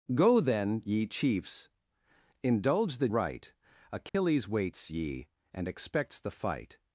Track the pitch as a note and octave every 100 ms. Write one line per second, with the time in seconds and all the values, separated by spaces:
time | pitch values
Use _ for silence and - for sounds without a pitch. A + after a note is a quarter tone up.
0 | - B2+ G3+ A#3+ C3 G#2+ G2+ A2 G#2 G#2+
1 | A2 - C#3+ G2 - - - _ _ _
2 | _ _ _ _ B2+ A2+ B2+ F3 A3 B2
3 | B2 G#2+ D#2 B1+ - _ _ - - G#2
4 | - F#3+ F3+ D3 G#2 G#2+ F#2 - - D#2+
5 | D#2 C2 - _ _ F#2+ F2+ - - D#3
6 | C#3 - - - G#2 C#2 A#1 - _